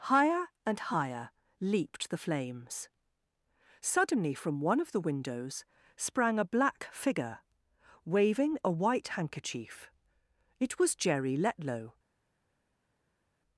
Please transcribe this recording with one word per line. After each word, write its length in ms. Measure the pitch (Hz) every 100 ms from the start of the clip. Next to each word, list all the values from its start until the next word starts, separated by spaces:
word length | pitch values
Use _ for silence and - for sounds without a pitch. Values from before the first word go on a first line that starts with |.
Higher 420 | - 269 294 349 - _
and 140 | - 208
higher 500 | - 165 135 123 117 _ _ _
leaped 500 | 185 208 156 - -
the 80 | 170
flames. 720 | - 147 127 123 120 - - _ _ _ _ _ _ _ _ _
Suddenly 520 | - 370 392 277 160
from 260 | 135 170 143
one 200 | 151 247
of 120 | 339
the 80 | 208
windows 640 | 165 139 131 120 127 - - _ _
sprang 440 | - - - 233 220
a 60 |
black 460 | 202 233 277 - -
figure, 500 | - 277 165 120 110 _ _ _ _ - -
waving 540 | - 196 208 214 294 311
a 60 | 190
white 380 | 165 202 240 -
handkerchief. 840 | - 160 - - 123 110 - - _ _ _ _ _ _ _
It 200 | 254 -
was 160 | 359
Jerry 420 | - 185 143 131 135
Letlow. 560 | 208 - 147 117 113 _ _ _ _ _ _ _ _ _ _ _ _ _ _ _ _